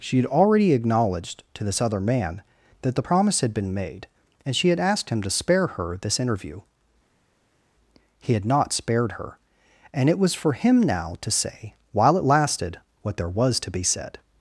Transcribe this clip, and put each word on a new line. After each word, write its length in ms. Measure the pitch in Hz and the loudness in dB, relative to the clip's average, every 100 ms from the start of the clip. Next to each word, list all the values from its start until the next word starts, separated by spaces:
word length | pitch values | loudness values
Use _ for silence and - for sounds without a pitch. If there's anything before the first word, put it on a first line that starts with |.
She 160 | - 127 | 0 0
had 80 | |
already 480 | 123 143 202 214 202 | 2 4 4 6 4
acknowledged 680 | 131 117 113 113 90 85 - _ | 4 2 2 2 -2 -8 -16 _
to 100 | - | -8
this 160 | 101 - | -4 -2
other 200 | 117 104 | -2 0
man 420 | 101 127 87 92 _ _ _ _ | 0 0 -2 -6 _ _ _ _
that 140 | 131 | -4
the 80 | 127 | -2
promise 420 | - 180 208 - | 0 2 2 2
had 140 | 123 | -2
been 180 | 107 98 | -2 -4
made, 340 | 95 90 98 - _ _ _ | -4 -6 -10 -18 _ _ _
and 100 | - | -6
she 140 | 123 180 | 0 2
had 100 | 170 | 2
asked 300 | 180 208 - | 0 0 -2
him 140 | 113 | -4
to 80 | 95 | -2
spare 380 | - - 185 175 | -4 2 2 2
her 280 | - 87 90 | -4 -6 -6
this 240 | 107 - | -4 -2
interview. 400 | 127 101 76 80 _ _ _ _ _ _ _ _ _ _ _ _ _ _ _ _ | -2 -4 -6 -14 _ _ _ _ _ _ _ _ _ _ _ _ _ _ _ _
He 140 | - | 0
had 140 | 110 101 | 0 2
not 260 | 143 - | 0 0
spared 400 | - - 117 120 | -4 -2 -2 -2
her, 260 | - - - _ _ _ _ - | -6 -14 -16 _ _ _ _ -10
and 160 | 165 131 | 0 2
it 100 | 190 | 2
was 140 | 185 | 0
for 220 | - 160 | 2 -2
him 280 | 135 233 254 | 2 4 4
now 360 | 185 90 82 87 | 4 0 -4 -8
to 100 | - | -4
say, 440 | - - - 110 _ _ | -4 -4 -10 -20 _ _
while 240 | 104 120 180 | 4 4 4
it 80 | |
lasted, 540 | 135 147 147 - 90 85 _ _ | 4 2 2 -2 -6 -8 _ _
what 160 | 107 95 | -8 -4
there 100 | 87 | -4
was 320 | 95 127 117 | 0 0 0
to 100 | - | -6
be 120 | 90 | -4
said. 360 | 90 - 67 - _ _ | -2 -4 -8 -16 _ _